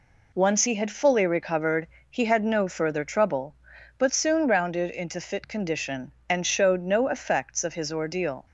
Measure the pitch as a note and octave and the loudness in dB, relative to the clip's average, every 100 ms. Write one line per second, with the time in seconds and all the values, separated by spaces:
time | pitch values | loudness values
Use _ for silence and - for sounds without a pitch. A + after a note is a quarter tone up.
0 | _ _ _ - F#3+ G#3 B3 G#3 G#3+ - | _ _ _ 2 4 4 2 0 -4 2
1 | D4 A#3+ F3+ E3+ - D#3+ D#3+ D#3+ E3 - | 4 6 4 0 0 0 0 0 -4 -20
2 | _ - A3+ A3+ G#3+ A3 F#3 - D#3+ D3+ | _ -2 2 2 2 0 -2 -2 -2 -2
3 | D3 - G#3 C#3 C#3 _ - - - _ | -4 0 2 0 -6 _ -20 -20 -20 _
4 | C4+ - D#4 D#4+ D4 G3 F3 F3 F3 - | 0 0 0 2 4 2 2 -2 -4 -4
5 | E3+ F3 - G3 - G#3+ E3+ D3+ - C3+ | -8 -8 -8 -8 -6 -6 -4 -4 -4 -8
6 | B2+ _ - F3+ F3 - F#3+ F#3 F3+ G#3 | -10 _ -4 -2 -2 2 4 4 2 0
7 | C4 - - D#3 - - E3 E3+ D3+ D#3+ | 0 -4 -2 -2 -2 -6 -6 -6 -6 -4
8 | D#3 F3+ E3 C3 - | -4 -4 -4 -6 -12